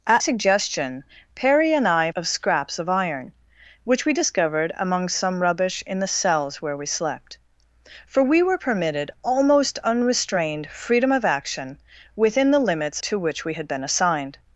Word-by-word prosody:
At 230 +2 +5
suggestion 195 - 0 0.3
Perry 295 +5 +4
and 295 -5 +3
I 165 -1 +3
of 180 -2 -5
scraps 140 0 -1
of 170 - -7
iron 180 -8 -2 0.5
which 255 +1 +1
we 305 - +3
discovered 165 - 0
among 180 -1 -2
some 185 0 -1
rubbish 180 +1 0
in 190 0 -5
the 195 -1 -2
cells 145 -6 0
where 145 -3 -5
we 145 0 -10
slept, - - -5 0.7
for 270 - +3
we 315 +6 +4
were 370 0 +1
permitted 160 - -2
almost 275 +2 +3
unrestrained 200 -11 0
freedom 240 +9 +1
of 265 - +1
action 140 0 -2 0.4
within 225 +6 +3
the 290 - +5
limits 160 - -1
to 210 - -2
which 160 -4 -4
we 160 - -4
had 160 -1 -9
been 140 -2 -5
assigned. 145 -2 0
185 Hz, 160 wpm, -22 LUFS, 155-250 Hz, 0.7 s, At